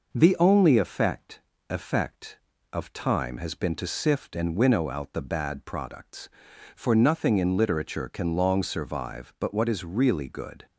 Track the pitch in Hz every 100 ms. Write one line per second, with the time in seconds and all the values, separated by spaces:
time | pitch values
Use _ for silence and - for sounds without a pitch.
0 | _ 120 165 - 175 202 180 120 90 -
1 | 104 - _ - _ _ _ 87 - 120
2 | 78 _ - - _ _ _ 98 - -
3 | 135 98 62 62 82 - 87 82 87 -
4 | 151 143 - 85 85 85 131 104 76 69
5 | 71 80 65 82 73 71 - 82 65 -
6 | - - - _ - - - - 131 110
7 | 127 160 143 101 90 92 107 80 76 78
8 | 64 - 85 85 92 95 92 82 71 73
9 | 60 57 62 _ 98 104 117 98 90 98
10 | 135 82 65 - 62 73 -